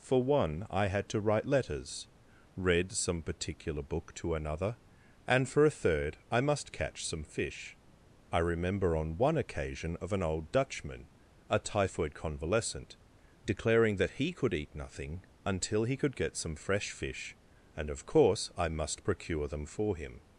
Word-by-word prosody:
For 130 -2 +3
one 115 - +2
I 100 +2 +2
had 100 0 -1
to 110 - 0
write 105 +1 +3
letters, 135 -2 -1 0.5
read 90 0 +3
some 90 -6 +1
particular 75 -1 -5
book 70 - -6
to 85 - -3
another, 80 +8 -3 0.5
and 130 +1 +5
for 145 +3 +6
a 150 -1 +6
third 75 +1 +1
I 115 +1 +5
must 145 +1 +1
catch - - -4
some 80 -3 -3
fish. - - -6 0.5
I - - +4
remember 85 +1 +1
on 80 +1 -3
one - - +5
occasion 75 +5 -3
of 95 +1 -4
an 95 - 0
old 80 0 -2
Dutchman, 75 - -1 0.4
a - - +5
typhoid - - 0
convalescent, 75 -4 -2 0.5
declaring 115 -2 +4
that - - +2
he 145 +6 -1
could 130 -9 0
eat 75 - -4
nothing 80 +7 -10 0.2
until 100 +3 +1
he 135 +3 -1
could 145 -4 0
get - - -1
some 80 -3 -3
fresh 100 +5 -1
fish, - - -7 0.4
and 75 -1 -5
of 70 -2 -8
course - - +6
I 85 -2 +1
must 80 -2 -3
procure 75 -3 -2
them 75 +1 -7
for 105 +4 -1
him. 80 - -11
90 Hz, 165 wpm, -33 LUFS, 80-115 Hz, 0.5 s, for